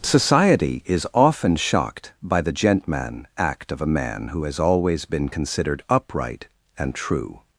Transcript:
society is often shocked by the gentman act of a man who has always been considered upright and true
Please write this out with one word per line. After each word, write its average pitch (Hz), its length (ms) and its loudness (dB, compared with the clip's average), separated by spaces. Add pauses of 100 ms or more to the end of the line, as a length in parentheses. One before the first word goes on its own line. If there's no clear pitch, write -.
society 139 840 4
is 87 260 0
often 123 420 4
shocked - 560 -2 (120)
by 90 180 2
the 80 100 -2
gentman 71 760 0 (100)
act 73 360 -4
of 69 80 -8
a 78 120 0
man 58 360 -4
who 78 180 -6
has 73 140 -6
always 87 480 2
been 71 240 -2
considered 76 600 -4
upright 65 600 -4 (280)
and 65 200 -4
true - 460 -4 (160)